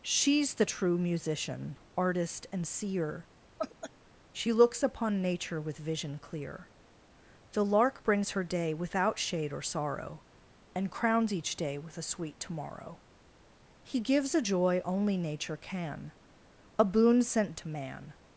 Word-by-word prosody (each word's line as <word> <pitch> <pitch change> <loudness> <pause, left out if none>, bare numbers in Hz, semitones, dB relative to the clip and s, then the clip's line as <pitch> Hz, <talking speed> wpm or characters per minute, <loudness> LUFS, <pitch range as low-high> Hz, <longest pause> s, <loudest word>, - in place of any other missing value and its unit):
She's 285 0 +4
the 215 - +4
true 180 -3 +1
musician, 160 - -3 0.2
artist 180 -2 -1
and 185 -3 -3
seer; 175 -2 -3 1.0
She 235 - 0
looks 240 +4 +6
upon 225 -6 +1
nature 175 -3 -2
with 155 0 -7
vision 155 -2 -4
clear. 145 -1 -10 0.8
The 210 -1 +2
lark 220 +6 +4
brings 205 -2 +3
her 195 -1 -1
day 170 -3 -1
without 185 +5 0
shade 155 -4 -1
or - - -7
sorrow, 150 -4 -4 0.5
And 190 +1 -2
crowns 225 -2 +2
each 170 -5 -2
day 145 -4 -4
with 155 +2 -14
a 165 - -7
sweet 160 -1 -5
tomorrow. 165 -5 -9 0.8
He 265 - -3
gives 275 +5 +2
a 325 - +5
joy 180 -4 +2
only 195 +2 +1
nature 155 -2 -4
can, 155 - -8 0.7
A 220 - +8
boon 230 +4 +7
sent 215 -8 +1
to - - -9
man. 145 -4 -9
180 Hz, 140 wpm, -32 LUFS, 160-210 Hz, 1.0 s, A